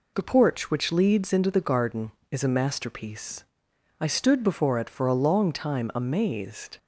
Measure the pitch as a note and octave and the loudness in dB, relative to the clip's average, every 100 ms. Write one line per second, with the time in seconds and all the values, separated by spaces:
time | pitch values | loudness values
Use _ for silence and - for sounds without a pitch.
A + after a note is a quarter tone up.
0 | _ - - B3+ A3 - - D3+ - E3+ | _ -6 2 6 6 2 -4 -4 0 2
1 | G3 G#3 F#3+ F#3+ F#3+ F#3+ - B2+ A#2+ A2+ | 4 2 2 0 2 0 0 0 0 -4
2 | A2 _ _ C3+ C#3 B2+ C#3 - B2 - | -8 _ _ -4 0 0 -2 -4 -10 -10
3 | G#2+ G#2+ - - _ _ _ _ _ _ | -12 -12 -14 -16 _ _ _ _ _ _
4 | D#3+ - B3+ C4+ G#3 - C#3+ A#2+ A2+ - | -4 0 2 4 2 2 0 0 -2 -2
5 | B2+ B2+ C#3+ G3 F#3+ C3+ D3+ C#3 A#2 - | 0 2 2 2 0 -2 -4 -2 -2 -4
6 | B2 D#3+ A3 A2 G2 G#2+ - - | -2 -2 -2 -4 -8 -12 -18 -20